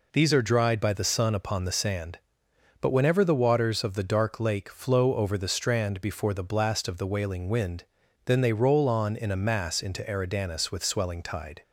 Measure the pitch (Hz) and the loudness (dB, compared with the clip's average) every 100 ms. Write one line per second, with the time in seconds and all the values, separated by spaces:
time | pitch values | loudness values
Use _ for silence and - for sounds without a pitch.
0 | _ 139 156 139 107 120 117 113 107 101 | _ 2 4 4 4 4 4 2 0 0
1 | 95 - 113 104 - 98 92 - 107 92 | -2 2 0 0 -2 -4 -2 -2 -2 -4
2 | 82 - _ _ _ _ _ _ 135 131 | -8 -14 _ _ _ _ _ _ 0 2
3 | 143 175 180 143 120 120 113 107 110 98 | 2 4 2 4 4 4 2 0 -4 -4
4 | 92 107 110 - 113 101 - - - 127 | 0 0 0 -2 -2 -2 -6 -10 2 4
5 | 127 117 101 101 95 - - 120 104 95 | 4 2 0 -2 -2 -2 0 0 0 -2
6 | 104 - 107 98 90 107 110 107 - 87 | -6 -2 -2 -2 -2 0 0 0 -4 -4
7 | 98 101 101 90 90 117 92 85 - _ | -2 -2 -2 -4 -2 -2 -2 -6 -12 _
8 | _ _ - 127 123 107 127 147 139 113 | _ _ 0 2 4 4 4 4 4 2
9 | 104 110 110 95 104 110 82 - 98 90 | 0 -2 -2 0 0 0 -2 -4 -6 -6
10 | - 101 92 101 95 80 - 98 - - | -4 -4 -2 -2 -4 -4 -6 -4 -4 -2
11 | 90 87 - 87 76 73 _ | -4 -6 -8 -8 -10 -16 _